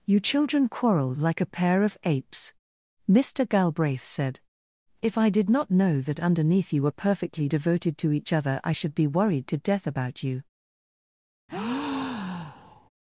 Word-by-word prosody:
"You 205 0 +4
children 285 +5 +3
quarrel 180 - +1
like 160 +5 -1
a - - +2
pair 180 +3 +1
of 210 -1 0
apes," 145 -7 -1 0.5
Mister 260 +5 +4
Galbraith 165 - +1
said. 135 -3 -2 0.6
"If 225 -3 0
I 220 -1 +4
did 210 0 +2
not 265 +5 +2
know 185 -6 +3
that 150 +3 -5
underneath 175 +1 +2
you 145 - +2
were 145 +6 -2
perfectly 175 -6 -1
devoted 165 +2 0
to 155 -1 0
each 150 - -1
other, 140 -5 0
I - - -2
should 160 -1 -1
be 155 -2 +2
worried 170 - 0
to 160 - -1
death 200 +3 -1
about 130 -3 -5
you." 130 -1 -5
170 Hz, 150 wpm, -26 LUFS, 145-200 Hz, 0.6 s, You